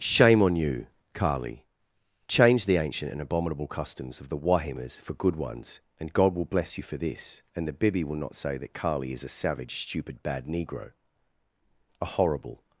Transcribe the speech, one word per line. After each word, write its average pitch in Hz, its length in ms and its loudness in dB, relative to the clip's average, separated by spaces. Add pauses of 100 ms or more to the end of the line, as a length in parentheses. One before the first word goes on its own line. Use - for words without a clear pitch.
Shame 117 380 8
on 90 140 6
you, 71 320 0 (260)
Kali. 64 500 -2 (640)
Change 120 380 6
the 95 120 4
ancient 76 340 -4
and 73 100 -8
abominable 78 460 -2
customs - 520 -8
of 69 100 -14
the 76 80 -4
Wahimas 73 640 -2
for - 140 -10
good 90 220 2
ones 58 440 -8 (200)
and 80 120 -8
God 95 220 6
will 87 160 -4
bless 87 260 -2
you - 80 -8
for - 140 -10
this - 460 -6 (120)
and 85 120 -4
the 76 60 -6
'bibi' 95 300 0
will 73 120 -4
not 73 200 -8
say 69 220 -4
that 65 160 -12
Kali 67 400 -4
is 64 100 -10
a 67 140 -4
savage, 65 460 -4
stupid, 71 400 -8
bad 67 240 -4
negro." 73 460 -6 (1080)
A 85 40 -2 (120)
horrible 71 460 0 (160)